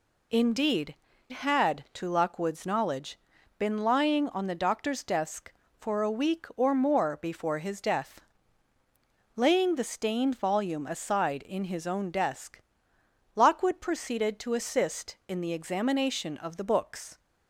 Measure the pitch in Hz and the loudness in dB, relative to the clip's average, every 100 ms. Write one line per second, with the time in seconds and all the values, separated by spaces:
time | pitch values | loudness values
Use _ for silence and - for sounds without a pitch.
0 | _ _ _ 233 233 226 302 196 147 - | _ _ _ 2 2 2 2 0 -2 -12
1 | _ _ _ 254 269 285 185 143 - - | _ _ _ -6 0 2 2 0 -8 -8
2 | 180 175 175 - 170 160 185 214 202 135 | 0 2 2 0 -2 -2 -2 0 0 -4
3 | 147 - _ _ _ _ 208 214 220 262 | -8 -18 _ _ _ _ -2 0 2 4
4 | 302 294 294 185 190 175 180 220 285 269 | 4 2 0 -2 -4 0 0 0 -2 -4
5 | - 170 156 - - _ _ _ - 214 | -2 -2 -2 -8 -16 _ _ _ -4 0
6 | 214 220 302 330 - - 262 269 269 285 | 0 0 0 -2 -6 0 2 4 4 4
7 | 156 147 170 160 160 151 180 196 220 160 | 2 -2 -6 -4 -2 -2 -4 -4 0 0
8 | - - _ _ _ _ _ _ _ _ | -2 -18 _ _ _ _ _ _ _ _
9 | _ _ _ - 262 359 370 302 220 - | _ _ _ 2 4 6 4 0 -2 -2
10 | 220 226 269 247 190 208 196 156 139 165 | -2 0 0 0 0 0 0 -4 -6 -8
11 | - 202 165 139 - 190 190 180 170 196 | -2 0 2 -2 -6 -6 -4 -4 -4 -4
12 | 190 190 165 - - - _ _ _ _ | -4 -2 -2 -4 -16 -20 _ _ _ _
13 | _ _ _ - 254 330 370 359 - 339 | _ _ _ 6 6 6 0 0 -4 -4
14 | - 233 214 208 247 233 - 262 165 - | -4 -2 -2 -2 -4 -4 0 0 0 -2
15 | - - - 180 170 165 165 185 247 277 | -12 -18 -8 -4 -2 -4 -4 -2 0 2
16 | 269 - 165 147 165 170 196 214 - - | 0 -2 -6 -8 -8 -8 0 0 0 -16
17 | - - _ _ | -16 -20 _ _